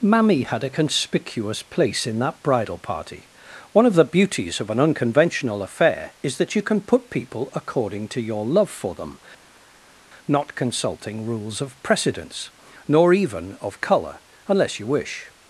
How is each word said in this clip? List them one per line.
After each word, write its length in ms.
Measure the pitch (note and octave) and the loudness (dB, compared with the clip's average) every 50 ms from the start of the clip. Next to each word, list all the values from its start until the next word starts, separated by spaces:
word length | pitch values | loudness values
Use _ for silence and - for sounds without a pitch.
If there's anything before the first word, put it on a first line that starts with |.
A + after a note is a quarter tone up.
| B3 | 4
Mammy 380 | G3+ A3+ A3+ A3 G#3+ F#3+ C3+ | 4 4 6 6 4 4 2
had 220 | A2+ - B2+ A2+ C3+ | 2 -2 -2 -4 -4
a 60 | C3 | -4
conspicuous 920 | C3 - D#3 C#3 - - - - - E3+ - - - B2 G#2 G#2+ G#2+ - | 0 0 0 0 0 -2 -2 0 -2 -4 -4 -4 -6 -6 -4 -4 -6 -8
place 460 | - _ - - D#3+ G#2+ - - - | -10 _ 0 0 0 2 0 -2 -4
in 100 | A#2+ A2 | -2 -2
that 240 | A2+ B2 D3+ - - | 0 -2 -2 -4 -2
bridal 380 | - D3+ C3 A#2+ G#2+ F#2 F2 F2 | 0 2 2 2 0 -2 -8 -10
party. 480 | - - F#2 D#2 E2 - - - - _ _ - - - - - - - | -8 -8 -6 -6 -8 -12 -16 -18 -20 _ _ -20 -20 -20 -20 -20 -20 2
One 140 | _ G3+ A#3+ | _ 6 6
of 80 | B3 F#3 | 8 6
the 160 | E3 D3+ B2 | 6 6 6
beauties 500 | - F3+ G3+ F#3+ - - G2 E2 - - | 6 4 4 4 2 -4 -4 -4 -4 -6
of 120 | A2+ G2+ | -4 -2
an 80 | A2 A#2+ | 2 4
unconventional 840 | D3 D#3+ D3 - B2+ A#2 A2+ C#3+ E3 E3+ - - - A#2+ G#2 G#2 | 4 4 4 2 0 2 4 4 4 4 2 -2 -4 -2 -4 -4
affair 520 | G2 - - - E3+ D#3 - D2 D#2 - - _ - | -6 -8 0 4 4 4 4 0 -8 -14 -12 _ -6
is 160 | D3 - - | -6 -2 -2
that 160 | F3+ - - | -2 0 0
you 80 | G#3+ G3+ | -2 0
can 180 | - A3 G3+ | 0 -2 -2
put 300 | G3 - A#3+ C4 - - | 2 2 0 0 0 -4
people 400 | - B2+ - - - G#2+ - - - | -6 -6 -6 -6 -8 -8 -8 -6 -8
according 560 | - - - - C#3+ A2 G2 G2+ G2+ G#2+ G#2 | -10 -10 -4 -2 -2 -2 -2 -4 -8 -8 -6
to 120 | - C3 | -6 -6
your 220 | A2+ A2 A2 G#2 G#2+ | -6 -4 -4 -4 -2
love 280 | A#2 D#3 G3+ G3+ - | 2 2 2 2 2
for 240 | - - - G2 E2 | -2 -8 -8 -8 -6
them, 240 | - E2+ D2+ C2+ - - - - _ _ _ _ _ _ _ _ _ _ _ _ _ _ _ - - _ | -8 -12 -12 -12 -16 -20 -20 -20 _ _ _ _ _ _ _ _ _ _ _ _ _ _ _ -20 -12 _
not 260 | - C#3+ C#3+ D3 - - | 0 0 0 0 -4 -6
consulting 680 | - C#3+ B2 - - - G2+ E2+ - - A2 G#2 A2 A2 | -4 -4 -4 -4 -2 -4 -4 -6 -6 -10 -10 -10 -8 -6
rules 380 | A#2 A#2 A2 G#2 A2 G#2+ - | -6 -6 -6 -8 -8 -8 -8
of 200 | C#3+ C3+ - - | -8 -10 -10 -14
precedence 720 | - - G#3+ - - D3 - - D#2+ - - - - - _ _ - - - - - | -2 -2 0 0 0 -4 -4 -6 -14 -14 -14 -14 -14 -14 _ _ -20 -20 -20 -16 -4
nor 240 | - C#3+ D#3 F3 F3 | 2 4 4 6 6
even 420 | F3+ G3+ G3 C#3+ G2+ E2 E2+ F#2+ G#2 | 4 4 2 -2 -4 -8 -10 -10 -12
of 280 | - - G#2 - - | -10 -10 -10 -8 -8
color, 400 | - - G3+ C#3+ E2 D2 - - _ _ _ _ _ | 0 2 2 2 2 -4 -12 -18 _ _ _ _ _
unless 320 | - G3 G3 C#3+ - - - | 0 2 2 2 0 -2 -8
you 80 | G#2 | -4
wish. 460 | A2+ C#3+ B2+ - - - - - - _ _ _ | -2 -2 -2 -2 -6 -10 -12 -14 -18 _ _ _